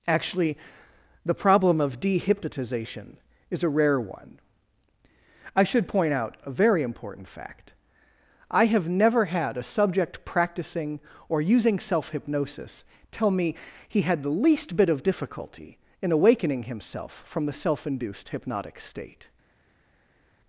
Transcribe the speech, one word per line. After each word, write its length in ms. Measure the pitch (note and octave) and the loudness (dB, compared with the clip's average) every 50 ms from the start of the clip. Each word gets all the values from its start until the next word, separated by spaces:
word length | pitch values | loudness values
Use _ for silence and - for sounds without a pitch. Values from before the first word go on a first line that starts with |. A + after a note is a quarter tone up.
| _ | _
Actually, 500 | - D#3+ D#3+ - - - F#3 E3+ D#3 D3 - - - - - - _ _ _ _ _ _ _ _ | 0 0 0 0 -2 -2 0 0 0 -2 -6 -12 -20 -20 -20 -20 _ _ _ _ _ _ _ _
the 80 | E3 E3+ | -4 -4
problem 460 | - - G3 F#3+ G3+ F#3 F3+ E3+ D#3 | 2 4 4 6 6 6 4 4 4
of 200 | D3+ C#3 B2 A#2+ | 2 0 -2 -2
dehypnotization 1160 | D#3 G3 F#3+ F3 - F#3 G3+ - - D3+ - C#3+ B2+ A2+ B2+ A#2 A2+ - - A2+ G#2 A2+ - _ _ _ _ _ _ _ | -2 0 0 0 2 0 0 0 -2 -8 -6 -6 -6 -4 -4 -6 -6 -8 -12 -14 -14 -16 -20 _ _ _ _ _ _ _
is 140 | F#3 C#3+ F3 | -4 -2 0
a 60 | D#3+ | 0
rare 300 | C#3+ D#3 D3+ D3 C#3+ C3 | 2 4 4 4 4 2
one. 400 | A2+ F2 - - - - - - _ _ _ _ _ _ _ _ _ _ _ _ _ _ _ _ _ _ _ _ - - _ | -2 -6 -10 -14 -18 -20 -20 -20 _ _ _ _ _ _ _ _ _ _ _ _ _ _ _ _ _ _ _ _ -20 -2 _
I 80 | - G3 | 2 2
should 240 | - - B3 F3+ | 4 2 0 0
point 260 | - - G3 E3+ D#3 C#3+ | 2 0 0 0 2 0
out 240 | C3 A2+ - - _ - | -2 -2 -6 -8 _ -14
a 60 | C#3 | -10
very 300 | B2+ C3 G3 A#3 G#3 E3+ | 0 2 4 4 4 2
important 460 | C#3 A#2 A2+ - - G2+ F#2 - F#2 | 0 -4 -6 -8 -12 -12 -12 -14 -16
fact. 460 | - - D2+ A#1+ - - - - - _ _ _ _ _ _ _ _ _ _ _ _ _ _ _ _ | -16 -16 -14 -14 -14 -16 -18 -20 -20 _ _ _ _ _ _ _ _ _ _ _ _ _ _ _ _
I 160 | - F#3 A3+ | 2 2 4
have 220 | A3 A3 G#3 D#3+ | 4 4 2 2
never 380 | E3+ F3+ F#3 G#3 A3+ A#3 B3 G#3 | 0 2 4 4 4 4 4 0
had 320 | D#3 F3 F3+ D3+ A#2+ A2+ | 2 0 -2 -2 -2 -4
a 60 | B2 A#2+ | -6 -8
subject 600 | - - - G#3 G3 E3+ F#3+ F3 - - - _ | -4 0 2 2 2 4 0 0 0 -4 -16 _
practicing 760 | - - F3+ E3+ F3+ - - D#3 - - E3+ D#3 D3+ D3+ D3 _ - - - - _ | -2 0 0 0 2 -2 -8 -8 -6 -6 -6 -4 -4 -8 -10 _ -20 -20 -20 -6 _
or 120 | E3 D3+ | -2 0
using 380 | D#3 F3+ A#3 B3 G#3 A#3 G#3 F3+ | 2 4 4 4 4 2 2 0
self 300 | - - F#3+ D#3+ C#3+ - | -2 0 -2 -2 -2 -2
hypnosis 760 | - C#3+ - C#3+ D3 C#3+ C#3+ - - - B2+ A#2+ - - - _ _ _ _ _ | -8 -8 -6 -2 -2 -2 -2 -2 -6 -12 -12 -14 -14 -18 -20 _ _ _ _ _
tell 200 | - - A3+ G#3 | -6 0 0 2
me 240 | F#3+ F#3 F3 E3 D3+ - - - - - - | 2 2 0 -2 -4 -6 -16 -20 -20 -20 -20
he 140 | _ - G#3+ | _ 0 0
had 220 | D3 E3+ F3+ D3+ C3+ | 2 2 0 0 0
the 180 | C#3+ D3 F#3 | -2 0 2
least 340 | B3 E4 D#4 C#4+ - - F3 | 4 4 4 2 0 -4 2
bit 140 | D#3+ G3 E3+ | 2 2 2
of 140 | D#3+ C3+ - | 2 0 0
difficulty 760 | F#3+ F#3 - D3 - - - D#2+ - - - D#2 D2+ - _ _ _ _ _ | -2 -2 -2 -6 -8 -8 -12 -12 -14 -14 -18 -18 -18 -20 _ _ _ _ _
in 100 | - F3 | -2 0
awakening 520 | E3 D3+ E3+ A3+ - - F#3 D3+ C#3 B2 A#2 | 2 6 6 6 6 4 0 -2 -2 -4 -6
himself 600 | A#2 B2 G#2+ - - - G#2 E2 - - - - | -8 -10 -10 -10 -10 -10 -10 -10 -12 -16 -20 -20
from 200 | - - D#3+ D3+ | -8 -6 -4 -4
the 80 | D3 C#3 | -4 -4
self 320 | - - F3+ D3+ - - | -2 -2 -2 -2 -2 -2
induced 440 | D#3 C#3 B2 B2 G#2 G2 - - - | -6 -4 -4 -4 -6 -8 -10 -12 -10
hypnotic 500 | - C3+ - C3+ A#2 G2+ F#2+ - - - | -10 -8 -6 -4 -6 -6 -6 -8 -14 -16
state. 520 | - - - A2 D2+ - - _ - _ _ _ _ _ _ _ _ _ _ _ _ _ _ _ _ _ _ _ _ _ _ _ _ | -18 -14 -12 -12 -12 -12 -16 _ -20 _ _ _ _ _ _ _ _ _ _ _ _ _ _ _ _ _ _ _ _ _ _ _ _